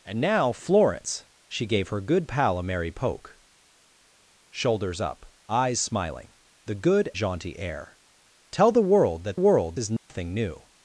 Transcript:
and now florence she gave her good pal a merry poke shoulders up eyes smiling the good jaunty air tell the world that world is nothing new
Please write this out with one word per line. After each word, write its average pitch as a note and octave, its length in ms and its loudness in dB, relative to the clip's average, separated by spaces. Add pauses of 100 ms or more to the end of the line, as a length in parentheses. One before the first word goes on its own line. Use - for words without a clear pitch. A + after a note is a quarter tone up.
and G2+ 160 -6
now D#3+ 320 2
florence E3 760 0 (220)
she - 180 -6
gave G2+ 220 0
her G#2 120 -4
good D#3 280 0
pal A#2 280 2
a F2+ 60 -4
merry F2+ 300 -4
poke - 480 -6 (1080)
shoulders G2+ 520 -2
up - 320 -8 (160)
eyes B2 320 0
smiling E2 500 -4 (360)
the G#2+ 80 -6
good F3+ 380 2
jaunty F#2 460 -6
air E2 400 -10 (500)
tell A3 220 4
the A3+ 100 4
world B2+ 440 4
that G#2 140 -6
world B2+ 440 2
is A2 140 -6
nothing F#2 420 -6
new F#2+ 360 -6 (160)